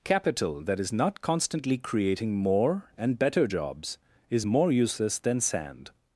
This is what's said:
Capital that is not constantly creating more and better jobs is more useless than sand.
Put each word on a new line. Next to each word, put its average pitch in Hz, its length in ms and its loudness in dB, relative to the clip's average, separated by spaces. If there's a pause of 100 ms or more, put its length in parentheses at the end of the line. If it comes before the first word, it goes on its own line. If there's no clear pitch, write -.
Capital 117 600 0
that 95 160 0
is 95 120 -4
not 135 300 0
constantly 156 560 0
creating 104 580 0
more 101 640 2
and 117 220 -2
better 139 280 2
jobs 78 540 -6 (300)
is 110 180 0
more 139 260 2
useless 117 480 2
than 123 220 -2
sand. 69 500 -6 (240)